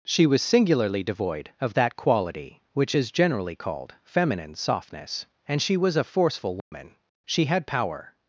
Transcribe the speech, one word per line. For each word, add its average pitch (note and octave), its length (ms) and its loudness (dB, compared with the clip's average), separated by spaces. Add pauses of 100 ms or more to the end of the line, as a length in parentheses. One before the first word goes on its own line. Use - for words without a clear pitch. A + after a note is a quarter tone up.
She - 220 4
was C#3 160 4
singularly B2 640 4
devoid F2+ 480 -4 (100)
of A#2+ 140 -4
that A#2+ 200 2
quality F#2 600 0 (160)
which C#3 220 0
is C3 180 0
generally G#2 440 0
called C#2+ 480 -8
feminine F#2 500 -2
softness. - 720 -6 (220)
And C#3+ 120 -2
she G3 160 0
was F3 200 0
a D3 80 2
forceful C#3+ 520 0
woman. - 380 -16 (320)
She D#3+ 200 0
had E3+ 200 -2
power. G#2+ 480 -4 (140)